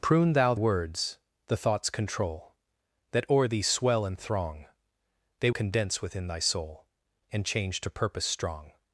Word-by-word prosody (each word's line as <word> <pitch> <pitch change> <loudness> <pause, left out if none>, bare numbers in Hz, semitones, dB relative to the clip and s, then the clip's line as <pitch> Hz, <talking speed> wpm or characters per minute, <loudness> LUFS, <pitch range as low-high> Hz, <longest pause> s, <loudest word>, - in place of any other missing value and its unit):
Prune 165 +1 +5
thou 125 -4 +5
words; 90 -6 0 0.3
the - - +1
thoughts 105 -2 +1
control 95 -6 -4 0.6
That 120 +4 0
o'er 135 -3 +5
thee 110 -3 -1
swell 115 +1 +3
and 95 -1 -6
throng; 85 -9 -5 0.7
They 120 - +5
condense 105 -3 -1
within 95 -2 -6
thy 85 -1 -6
soul, 80 -1 0 0.5
And 105 -2 -3
change 95 -5 -1
to - - -4
purpose - - -2
strong. 75 -2 -3
105 Hz, 150 wpm, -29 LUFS, 85-115 Hz, 0.7 s, Prune